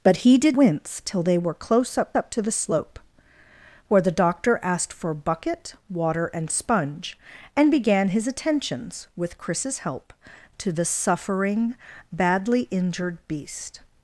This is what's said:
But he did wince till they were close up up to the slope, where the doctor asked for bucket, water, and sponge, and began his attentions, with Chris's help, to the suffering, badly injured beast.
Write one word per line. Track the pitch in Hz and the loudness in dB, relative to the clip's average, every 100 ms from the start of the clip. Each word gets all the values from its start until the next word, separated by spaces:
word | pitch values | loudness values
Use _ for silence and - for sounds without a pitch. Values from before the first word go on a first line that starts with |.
But | 190 185 | 4 4
he | 247 262 | 6 6
did | 302 | 6
wince | 262 254 147 - - | 6 4 4 -6 -12
till | - 185 | -6 -2
they | 170 175 | 2 0
were | 175 | 0
close | 151 - 226 254 - | -6 0 2 2 -4
up | - 269 | -2 -2
up | - | -2
to | - | -6
the | 214 | -4
slope, | - - 160 - - - _ _ _ - - - - _ | -4 -2 -2 -2 -16 -20 _ _ _ -20 -20 -20 -20 _
where | 202 | 4
the | 180 | 4
doctor | 160 170 175 240 233 | 2 2 2 0 0
asked | 185 180 - | 0 -2 -4
for | - 175 | -6 -6
bucket, | 156 165 165 330 339 - - _ | -4 -4 -2 -4 -6 -10 -20 _
water, | 175 165 160 170 | -2 -2 0 -4
and | 165 160 | -4 -6
sponge, | - - 220 143 151 - - - - - - | -6 0 0 0 -8 -14 -16 -20 -20 -4 2
and | 302 | 4
began | 294 220 196 196 | 4 4 2 2
his | 208 220 | 0 -2
attentions, | 262 320 302 - 123 123 - - - | -4 -2 -2 -4 -8 -10 -14 -16 -8
with | 170 - | -8 -6
Chris's | - 165 262 - | -6 -6 -6 -6
help, | 170 131 _ - - - - - | -8 -8 _ -20 -20 -20 -20 -8
to | 196 | -4
the | 160 | -2
suffering, | 170 - - 175 - 190 196 208 233 254 - - _ | -2 -2 0 -2 -2 -2 0 0 -2 -4 -18 -20 _
badly | 165 180 190 196 247 - | -2 0 2 0 0 0
injured | 185 180 170 180 170 - | -2 -2 -2 -6 -8 -10
beast. | 156 - - - - - _ | -10 -10 -14 -16 -18 -20 _